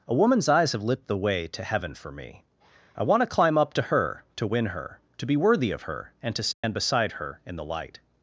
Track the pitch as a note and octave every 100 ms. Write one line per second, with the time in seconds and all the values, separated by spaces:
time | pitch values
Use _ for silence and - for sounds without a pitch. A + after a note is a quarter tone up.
0 | - B2 A3 B3+ D3+ D3+ D#3+ A2+ G#2+ C3
1 | - G2+ G2+ F#2+ E2 - G2 G#2+ E2+ -
2 | D#2 C#2+ B1 - _ _ _ _ _ -
3 | A2+ A3 B3 - E3 D#3 D3 - - C#3+
4 | D#2 - _ - G#2+ A#2 A2 F2 C2 -
5 | _ - B2 C#3+ G3 A#3 A#2 C#2+ - C2+
6 | - _ A#2+ G#2+ A2 - A2+ G2 - B2+
7 | G#2+ - D2 - - E2+ D2+ E2 C#2 -
8 | _ _